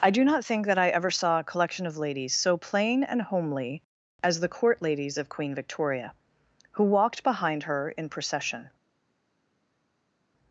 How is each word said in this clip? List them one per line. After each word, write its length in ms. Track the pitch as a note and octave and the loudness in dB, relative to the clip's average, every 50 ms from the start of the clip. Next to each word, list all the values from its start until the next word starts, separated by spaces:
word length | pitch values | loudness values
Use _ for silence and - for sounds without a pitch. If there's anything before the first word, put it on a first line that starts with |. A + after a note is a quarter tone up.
| - | 4
I 60 | F#3+ | 4
do 160 | G3 B3 C4+ | 4 6 4
not 180 | C#4 D#4 C#4+ A3+ | 4 4 2 0
think 220 | - A#3 G#3+ G#3 | -2 -2 0 2
that 140 | G#3 F#3+ F#3 | 2 2 4
I 100 | F3+ F3 | 4 4
ever 220 | - E3+ F3 F#3 | 2 2 0 0
saw 300 | - - F#3 E3+ E3 D#3+ | -2 0 2 2 2 2
a 20 | D#3 | 0
collection 420 | - - F3 F3 E3+ - - F#3 | -2 0 0 0 0 0 -6 -6
of 100 | E3 D#3 | -6 -4
ladies 400 | D#3 D3+ D3 C#3 C3+ C3 B2+ - | -4 -4 -4 -2 -4 -4 -4 -2
so 220 | - - F#3 F3 | 0 2 2 2
plain 460 | E3+ - - - G3+ G#3 A3+ B3 C4 C#4 | 0 -2 -2 0 0 2 2 2 2 0
and 180 | - - B3 | 0 0 -2
homely 640 | G3 - G3 F3+ E3+ D3+ C#3+ C3+ B2+ A#2+ C#3 D#3+ _ _ _ _ _ _ _ _ - | -2 0 0 0 0 0 -2 -2 -2 -4 -6 -8 _ _ _ _ _ _ _ _ 0
as 160 | F3+ E3+ E3 | 0 2 2
the 100 | F3 E3+ | -2 -4
court 320 | - - - A#3 A#3 - | -2 2 2 2 2 2
ladies 380 | E3+ D#3+ D3+ C#3+ C#3+ C#3+ C#3 D3+ | 0 -2 0 0 -2 -4 -4 -6
of 100 | C#3+ - | -6 -6
Queen 240 | - - D3+ C#3+ C#3 | -6 -6 -4 -4 -4
Victoria, 640 | C#3 C3 - - - D#3 C#3+ C3+ B2+ A#2 - - _ _ _ _ _ _ _ _ _ _ _ | -6 -8 -10 -6 -2 -2 0 0 -2 -4 -10 -14 _ _ _ _ _ _ _ _ _ _ _
who 120 | - - G#3 | 0 2 2
walked 380 | G3+ G3+ G3 G#3 A#3+ - - | 4 6 4 4 2 0 0
behind 420 | _ C4+ A#3 F#3+ F#3 D#3+ D#3 D3+ D3 | _ 0 0 0 0 -2 -2 -2 -2
her 260 | D#3+ D3 C#3 C#3 D#3 | -2 -2 -2 -2 -4
in 180 | - - D#3+ | -6 -8 -10
procession. 640 | D3 - D#3 C#3 - - C#3+ - - - A#2 B2 C3 _ _ _ _ _ _ _ _ _ _ _ _ _ _ _ _ _ _ _ _ _ _ _ _ _ _ _ _ _ _ _ _ _ _ _ _ | -8 -8 -8 -6 -4 -4 -4 -4 -6 -6 -8 -12 -18 _ _ _ _ _ _ _ _ _ _ _ _ _ _ _ _ _ _ _ _ _ _ _ _ _ _ _ _ _ _ _ _ _ _ _ _